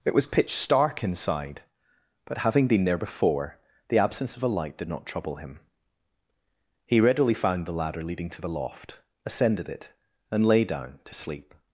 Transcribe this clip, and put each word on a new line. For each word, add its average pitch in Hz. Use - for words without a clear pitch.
It -
was -
pitch -
stark -
inside; 76
but -
having 131
been 104
there 87
before, 76
the 113
absence -
of 123
a 127
light 82
did 82
not 82
trouble 80
him. 71
He 113
readily 123
found 90
the 87
ladder 82
leading 85
to -
the 90
loft, 73
ascended 110
it, -
and 110
lay 113
down 71
to -
sleep. -